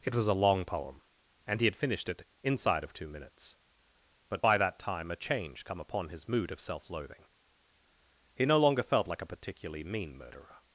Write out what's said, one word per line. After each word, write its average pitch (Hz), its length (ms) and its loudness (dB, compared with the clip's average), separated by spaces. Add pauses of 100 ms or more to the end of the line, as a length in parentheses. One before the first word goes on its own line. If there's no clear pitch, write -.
It 120 120 -2
was 113 120 2
a 104 60 4
long 95 320 4
poem, 69 360 -6 (440)
and 107 140 -2
he 117 60 2
had 104 100 4
finished 123 340 -4
it - 160 -8 (180)
inside 117 400 2
of - 100 -14
two - 140 -10
minutes; 73 480 -10 (760)
but 98 120 -4
by 107 180 6
that 95 220 2
time 85 320 -6
a 85 60 -4
change 90 480 -4
come 87 160 -8
upon 87 280 -4
his 82 200 -12
mood 120 220 0
of 82 100 -8
self - 280 -6
loathing. 78 360 -10 (1080)
He 127 100 2
no 151 140 6
longer 143 240 6
felt 113 260 2
like 85 140 -4
a 92 40 -8
particularly 78 580 -8
mean 82 340 -6
murderer. 64 380 -18 (180)